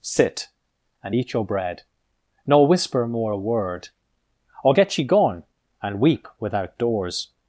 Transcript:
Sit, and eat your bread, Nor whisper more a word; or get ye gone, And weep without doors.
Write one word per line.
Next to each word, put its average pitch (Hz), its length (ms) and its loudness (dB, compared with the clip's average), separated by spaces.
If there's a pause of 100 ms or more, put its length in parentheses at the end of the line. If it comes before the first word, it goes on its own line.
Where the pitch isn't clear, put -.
Sit, - 460 -2 (540)
and 101 120 -6
eat 123 200 -2
your 113 120 -2
bread, 92 380 -6 (640)
Nor 143 220 6
whisper 160 360 0
more 113 280 -4
a 101 60 -4
word; 98 500 -4 (720)
or 135 100 4
get 190 280 2
ye 147 80 -2
gone, 131 400 2 (360)
And 101 200 -6
weep 143 260 2 (140)
without 98 380 -6
doors. 107 500 -4 (200)